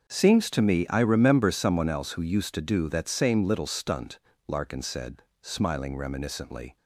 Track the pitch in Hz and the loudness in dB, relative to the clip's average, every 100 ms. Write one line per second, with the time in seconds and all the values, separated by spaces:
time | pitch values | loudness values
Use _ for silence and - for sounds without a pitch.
0 | _ - 185 226 - - 104 87 87 107 | _ 4 6 6 4 2 2 2 2 2
1 | 117 113 127 139 101 - 107 87 80 73 | 4 6 6 6 4 2 0 2 0 -2
2 | 71 - 85 101 - - 76 101 78 82 | -6 -6 -2 -2 -2 -8 -2 -2 0 -4
3 | - - 131 110 95 92 73 - - 73 | -4 -2 2 2 2 -2 -4 -6 -4 -6
4 | 58 - _ _ - 73 71 67 - - | -6 -16 _ _ -8 -6 -6 -8 -8 -8
5 | 62 67 _ _ - - 92 73 67 67 | -10 -14 _ _ -14 -4 -2 -2 -6 -6
6 | 69 69 71 - 67 62 62 _ | -6 -6 -8 -10 -12 -12 -14 _